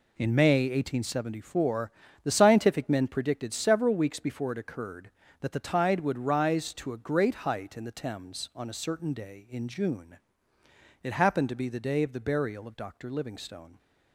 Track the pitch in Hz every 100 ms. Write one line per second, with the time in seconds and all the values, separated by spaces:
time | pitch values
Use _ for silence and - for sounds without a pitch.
0 | _ - 113 123 151 135 131 131 127 127
1 | 113 131 117 110 - 180 147 113 113 _
2 | - - 143 - 208 220 202 160 135 139
3 | 131 - 131 143 117 - - 214 240 196
4 | 151 - 143 - 135 117 - - 107 90
5 | 95 _ _ _ 139 143 - 180 175 190
6 | 147 123 127 147 156 160 156 - 139 117
7 | - 156 214 - 143 107 98 117 113 -
8 | 131 104 92 95 - 131 117 113 - 165
9 | 165 120 98 98 107 123 120 135 196 107
10 | 85 87 _ _ _ _ _ _ - _
11 | 131 123 185 180 131 120 127 120 127 147
12 | 147 123 117 147 131 104 113 110 101 -
13 | 123 139 131 101 - 92 82 90 _ _
14 | _